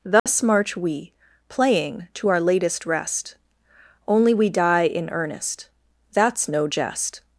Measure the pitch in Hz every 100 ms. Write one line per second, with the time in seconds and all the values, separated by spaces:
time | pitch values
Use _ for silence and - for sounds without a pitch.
0 | 190 208 - - 226 208 208 - 175 147
1 | 170 _ _ _ _ - 262 190 147 -
2 | 175 - 208 180 170 185 175 - 165 160
3 | - - - - _ _ _ _ - _
4 | - 214 233 220 208 180 170 175 170 175
5 | 165 170 160 - - - - _ _ _
6 | _ 196 226 240 - 151 151 151 123 -
7 | - - _